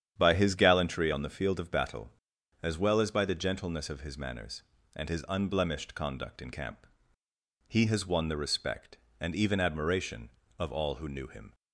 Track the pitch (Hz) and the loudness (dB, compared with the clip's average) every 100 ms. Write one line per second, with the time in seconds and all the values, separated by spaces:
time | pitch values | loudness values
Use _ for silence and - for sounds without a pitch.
0 | _ - 87 85 101 92 95 90 85 - | _ 4 6 8 4 8 8 8 4 0
1 | 80 73 73 - 98 92 85 76 64 60 | 0 0 -4 -2 -2 -2 -2 -2 -2 -8
2 | 55 _ _ _ _ _ 85 80 104 107 | -14 _ _ _ _ _ -6 0 2 4
3 | 107 104 98 85 92 95 92 80 73 71 | 2 0 -2 0 -2 -2 -4 -6 -6 -10
4 | 73 69 65 60 53 - _ _ _ - | -10 -8 -8 -8 -12 -14 _ _ _ -10
5 | 78 82 - 95 98 98 87 76 - - | -4 -4 -2 -2 0 0 0 -2 -8 -6
6 | 73 65 60 - 65 67 60 - - _ | -6 -4 -10 -10 -12 -8 -10 -10 -20 _
7 | _ _ _ _ _ _ _ 110 110 107 | _ _ _ _ _ _ _ 2 4 2
8 | 92 85 80 76 73 - 67 - - - | 2 0 2 -2 -2 -2 -2 -6 -12 -20
9 | _ _ 85 82 107 98 87 78 78 92 | _ _ -6 0 2 2 0 0 0 0
10 | - 57 57 _ _ - 82 78 76 62 | -2 -10 -14 _ _ -8 -6 -2 -2 -4
11 | 76 67 64 55 52 _ _ | -6 -8 -10 -12 -18 _ _